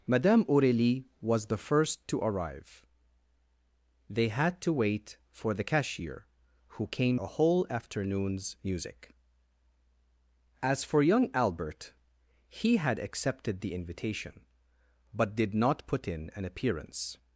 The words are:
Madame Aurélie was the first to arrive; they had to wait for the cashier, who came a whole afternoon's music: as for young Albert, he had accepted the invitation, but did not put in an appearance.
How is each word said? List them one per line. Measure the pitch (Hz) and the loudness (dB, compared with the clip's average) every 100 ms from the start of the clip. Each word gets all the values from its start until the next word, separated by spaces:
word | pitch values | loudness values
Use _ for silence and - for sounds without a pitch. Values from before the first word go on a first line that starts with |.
| - | 2
Madame | 127 170 226 | 2 6 6
Aurélie | 190 143 135 117 120 127 - _ | 6 4 6 4 2 2 -6 _
was | 110 113 | 0 0
the | 104 107 | 0 -4
first | - 147 156 - - | 0 2 2 -4 -4
to | - | -2
arrive; | 107 98 82 69 - - _ _ _ _ _ _ _ _ _ _ _ _ _ | 0 0 -4 -8 -16 -20 _ _ _ _ _ _ _ _ _ _ _ _ _
they | 107 113 | 0 0
had | 107 165 180 | 2 0 0
to | - | -2
wait | 151 107 107 - - _ | 2 2 0 -6 -20 _
for | - 110 | -6 -4
the | 101 | -2
cashier, | - 156 131 - 82 65 _ _ _ _ _ | 0 0 0 -8 -10 -10 _ _ _ _ _
who | - 107 | -8 -6
came | - 127 123 | 0 0 0
a | 95 | -4
whole | - 160 180 185 | 0 2 2 0
afternoon's | 120 - 110 98 98 98 95 95 - | -4 -4 -4 -2 -2 -2 -4 -8 -8
music: | 98 90 - - - _ _ _ _ _ _ _ _ _ _ _ _ _ _ _ | -4 -4 -6 -14 -20 _ _ _ _ _ _ _ _ _ _ _ _ _ _ _
as | 131 139 | -2 -2
for | - 151 | 2 4
young | 147 226 247 | 6 4 2
Albert, | 127 117 85 80 - - _ _ _ _ _ _ | 2 0 0 -8 -8 -18 _ _ _ _ _ _
he | - 220 233 | -2 2 2
had | 147 110 | 2 -2
accepted | 101 - 139 - - 95 | -4 -4 -4 -2 -6 -4
the | 101 | -4
invitation, | 90 87 85 110 101 - - _ _ _ _ _ _ _ | -6 -8 -6 -6 -6 -10 -16 _ _ _ _ _ _ _
but | 107 107 107 | -2 -2 0
did | 107 | 0
not | 107 120 151 - | 2 2 0 -2
put | 131 - | -4 -4
in | 82 80 - | -6 -8 -8
an | 90 | -8
appearance. | - 127 80 - - - - _ | -2 -2 -2 -6 -10 -10 -12 _